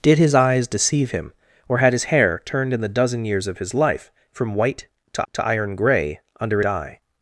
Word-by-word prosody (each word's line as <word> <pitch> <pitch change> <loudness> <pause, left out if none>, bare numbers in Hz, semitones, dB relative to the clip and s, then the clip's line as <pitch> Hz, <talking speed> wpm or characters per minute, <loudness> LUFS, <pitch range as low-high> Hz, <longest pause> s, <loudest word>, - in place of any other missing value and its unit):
Did 155 +1 +6
his 160 -3 +5
eyes 130 -2 +4
deceive 125 +5 +1
him, - - -6 0.3
or 125 - 0
had 130 0 +5
his 125 - 0
hair 150 -5 +3
turned 130 -1 -2
in 120 - -1
the 110 - -3
dozen 120 +1 -1
years 100 -2 -2
of 95 -2 -7
his - - -7
life - - 0 0.2
from 110 -5 -5
white 115 +6 -1 0.3
to - - -3
to - - -3
iron 105 -3 -1
gray 75 -4 +1 0.2
under 110 -2 -1
dye? 100 -9 -3
120 Hz, 210 wpm, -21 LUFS, 105-130 Hz, 0.3 s, Did